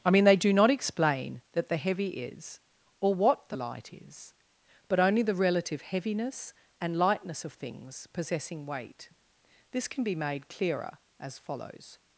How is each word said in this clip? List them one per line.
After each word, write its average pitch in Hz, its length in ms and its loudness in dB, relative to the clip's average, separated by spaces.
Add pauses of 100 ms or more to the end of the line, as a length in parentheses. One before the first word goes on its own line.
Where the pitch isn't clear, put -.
I 185 60 4
mean, 196 140 6
they 196 120 10
do 202 160 2
not 202 200 6
explain 135 680 0 (120)
that 170 160 -2
the 165 80 -2
heavy 185 320 -2
is - 500 -10 (400)
or 196 140 2
what 208 360 2
the - 80 -8
light 120 380 -8
is, - 400 -20 (540)
but 180 120 2
only 202 240 4
the 208 120 0
relative 180 460 0
heaviness 214 720 -6 (280)
and 170 160 0
lightness 180 480 0
of 147 80 -10
things, 120 600 -12
possessing 156 520 -6
weight. 139 440 -12 (600)
This 254 160 -4
can - 160 -6
be 208 120 0
made 143 340 -4
clearer - 480 -4 (220)
as 135 180 -12
follows. - 640 -12 (180)